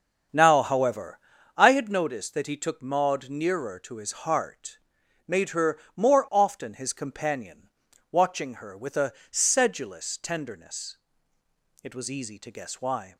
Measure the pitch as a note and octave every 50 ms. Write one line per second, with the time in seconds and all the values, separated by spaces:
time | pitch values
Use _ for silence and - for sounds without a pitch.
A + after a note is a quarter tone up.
0 | _ _ _ _ _ _ - D3 D#3+ E3 D#3 C#3 A#2+ - C#3 C3 C3 B2 G#2+ A2
1 | F#2 D#2 - _ _ _ _ _ _ _ _ - G3 A#3+ C4+ C#4 A#3+ G#3 G3+ F#3
2 | E3 D3 B2+ G#2 - - _ D3+ C#3 - D3 C#3 - - - _ C3 B2+ C#3 C#3+
3 | C#3+ C#3+ C#3 C3+ B2+ B2+ C#3 D3 D#3 F3 F#3+ F3 C3 G#2+ F#2 F2+ - - B2 A2
4 | G#2 - - - - D#3+ D#3+ C#3 - - - _ _ - - _ _ _ _ _
5 | _ _ _ _ _ - F3 F#3+ G3 - - E3 D#3+ D#3+ D3+ - - _ _ -
6 | G3+ C4 C#4+ C4+ - - - G3+ G3+ G3 - _ - A2+ G2+ - C3 B2+ - -
7 | D3+ C#3 - - D3+ D3+ D3 C3 G#2+ F2+ E2 _ _ _ _ _ _ _ _ _
8 | _ _ - E3+ F#3 F3+ - - D#3+ C3 A#2+ - A#2 G#2 F#2+ G2 A#2 C#3+ - D3+
9 | C#3+ B2+ - - - _ - - - - - C4 B3+ A3+ F3+ - C3 G2+ F2+ D#2+
10 | - - - - - - E3+ D#3+ D3 A#2+ G#2 E2+ E2 D#2+ - - - - - _
11 | _ _ _ _ _ _ _ _ _ _ _ _ _ _ _ - - C3 A2 B2+
12 | A#2+ B2+ C3+ C#3 B2+ G#2+ G#2+ G2 - A#2+ G#2+ G#2+ F2+ - - - B2+ B2+ C3 A#2
13 | F#2+ F#2+ F#2